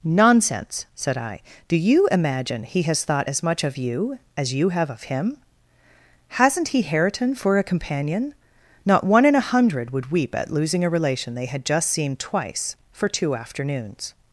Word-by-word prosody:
"Nonsense!" 220 +7 +4
said - - -3
I, - - -8 0.2
"do 170 - +1
you 255 - +5
imagine 130 -9 -1
he 180 +10 -2
has 155 -6 +1
thought 140 -3 -1
as 140 +4 -2
much 165 -1 0
of 140 -1 -4
you 135 - -4 0.2
as 135 -3 -2
you 155 +8 +2
have 170 -4 -1
of 120 -2 -12
him? 210 - -3 1.0
Hasn't 275 +6 +4
he 260 -4 +2
Hareton 200 - 0
for 200 -5 +2
a 200 - 0
companion? 175 - -3 0.5
Not 195 -2 +5
one 225 +7 +6
in 290 0 +7
a 265 -3 +2
hundred 225 - +2
would 135 -1 -5
weep 160 -7 -1
at 160 - -5
losing 160 +4 0
a - - +2
relation 135 -8 -2
they 125 +1 -6
had 135 0 -8
just 160 +2 +2
seen 145 -4 -1
twice, - - -4 0.2
for 205 - -2
two 160 -10 -1
afternoons. 125 -2 -7
165 Hz, 180 wpm, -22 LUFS, 135-205 Hz, 1.0 s, in